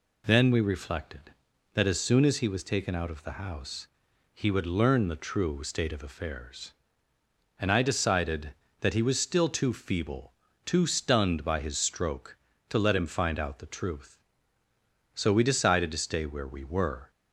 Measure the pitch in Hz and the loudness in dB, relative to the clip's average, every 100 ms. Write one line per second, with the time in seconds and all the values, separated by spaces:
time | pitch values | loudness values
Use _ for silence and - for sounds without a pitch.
0 | _ _ - 113 127 120 101 90 - 82 | _ _ 4 6 6 4 2 -2 -4 -6
1 | - - - _ _ _ _ - 98 90 | -6 -20 -20 _ _ _ _ 2 2 2
2 | - 123 147 127 113 92 - 101 92 87 | 4 6 6 2 -2 -4 -2 -2 -2 -4
3 | 85 78 - 80 98 78 67 - - _ | -4 -6 -10 -10 -8 -8 -10 -12 -14 _
4 | _ _ _ - 107 95 85 90 120 131 | _ _ _ -4 0 0 0 2 4 4
5 | 95 76 - 107 85 71 71 - 80 76 | 2 -4 -4 -2 -2 -4 -8 -4 -4 -4
6 | 67 - 82 65 58 - - _ _ _ | -10 -10 -10 -10 -14 -18 -18 _ _ _
7 | _ _ _ _ _ _ 92 107 127 113 | _ _ _ _ _ _ 2 2 2 0
8 | 113 92 82 78 73 - _ _ 104 110 | 2 2 2 -4 -6 -16 _ _ 0 2
9 | 117 131 - 175 165 - 135 107 - 90 | 0 0 0 0 0 0 -2 -2 -4 -4
10 | 73 67 65 _ _ _ - 180 170 - | -4 -8 -12 _ _ _ 0 2 2 -2
11 | - 120 95 80 78 78 76 73 - - | 2 2 2 0 -2 -2 -4 -4 -4 -2
12 | 85 67 - - _ _ _ 117 104 95 | -6 -6 -12 -20 _ _ _ 0 2 2
13 | 87 - 85 78 73 - - - 98 71 | -2 -2 -2 -2 -6 -8 -16 -8 -6 -8
14 | - _ _ _ _ _ _ _ _ _ | -14 _ _ _ _ _ _ _ _ _
15 | _ - 113 101 120 135 104 90 85 80 | _ -2 2 4 2 4 4 4 2 -4
16 | - 85 76 71 67 69 69 90 82 65 | -4 -4 -4 -8 -10 -10 -6 -2 -2 -4
17 | - _ _ | -14 _ _